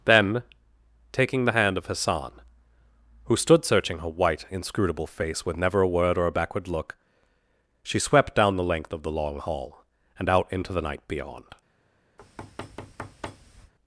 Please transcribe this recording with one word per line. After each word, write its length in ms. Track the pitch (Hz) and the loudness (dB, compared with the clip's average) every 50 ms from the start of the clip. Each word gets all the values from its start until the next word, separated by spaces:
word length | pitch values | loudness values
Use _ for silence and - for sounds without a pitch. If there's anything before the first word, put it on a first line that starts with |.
| _ | _
Then 380 | - 113 110 101 95 107 123 - _ - _ _ _ _ _ _ _ _ _ _ _ | 8 8 8 6 4 0 -2 -6 _ -20 _ _ _ _ _ _ _ _ _ _ _
taking 340 | - - 131 - - 131 123 | 0 0 0 0 0 0 0
the 60 | 120 | 2
hand 280 | 113 117 104 98 92 | 4 4 4 4 2
of 100 | 92 - | 0 -4
Hassan, 440 | - 95 - - - 90 78 67 64 - - - - _ _ _ _ _ _ _ _ _ _ _ _ - - - | -4 -6 -2 0 0 0 -2 -4 -8 -14 -18 -20 -20 _ _ _ _ _ _ _ _ _ _ _ _ -20 -20 -2
who 100 | - 117 | -2 0
stood 300 | - - - 165 165 - | 0 6 6 6 6 6
searching 340 | - 117 98 - - 90 82 | 2 2 2 2 0 -8 -6
her 100 | 85 82 | -8 -8
white, 360 | 78 85 90 85 78 - - - | -2 2 2 2 2 -2 -8 -10
inscrutable 580 | 95 92 87 - - - 101 85 80 82 80 | -8 -8 -8 -6 -2 0 0 0 0 -4 -6
face, 380 | - - - 82 80 80 - - | -8 -6 -6 -6 -4 -4 -6 -6
with 120 | 90 80 | -6 -2
never 240 | 78 90 92 92 98 | 0 0 2 4 4
a 60 | 95 | 2
word 300 | 92 87 87 87 90 87 | 4 4 2 2 2 2
or 100 | 90 87 | 2 0
a 40 | 85 | 0
backward 360 | 80 87 85 - - 104 87 | 0 -2 -4 -2 -6 -8 -6
look, 280 | 87 85 80 76 - - _ _ _ _ _ _ _ _ _ _ _ _ _ _ _ _ _ _ | -4 -6 -6 -6 -8 -16 _ _ _ _ _ _ _ _ _ _ _ _ _ _ _ _ _ _
she 160 | - - 110 | -4 -4 -4
swept 360 | - - - 139 - - - | 0 4 4 4 4 4 2
down 200 | 113 107 101 95 | 2 2 4 2
the 80 | 92 90 | 0 0
length 300 | 87 85 80 76 - - | 0 -2 -2 -4 -8 -10
of 100 | 80 76 | -8 -6
the 80 | 80 | -6
long 280 | 78 78 76 73 71 71 | -4 -4 -4 -4 -6 -8
hall, 440 | - 85 78 69 65 - - - _ _ _ _ _ _ _ | -6 -6 -6 -6 -8 -12 -16 -20 _ _ _ _ _ _ _
and 120 | - 95 87 | -6 0 2
out 180 | 92 92 - - | 2 2 2 0
into 220 | 95 92 87 - 95 | -6 -6 -6 -4 -4
the 80 | 85 | -4
night 200 | 80 78 71 - _ | -4 -4 -8 -10 _
beyond. 480 | - 80 71 67 69 62 60 - _ - _ _ _ _ _ _ _ _ _ _ _ _ - - _ _ - - - - - - - - - - - - - - - - _ - - - - - - - - - - _ _ _ | -8 -8 -8 -8 -10 -14 -16 -18 _ -20 _ _ _ _ _ _ _ _ _ _ _ _ -20 -20 _ _ -20 -20 -16 -16 -16 -16 -14 -16 -18 -20 -20 -16 -16 -16 -16 -14 _ -16 -16 -16 -18 -20 -20 -20 -20 -20 -20 _ _ _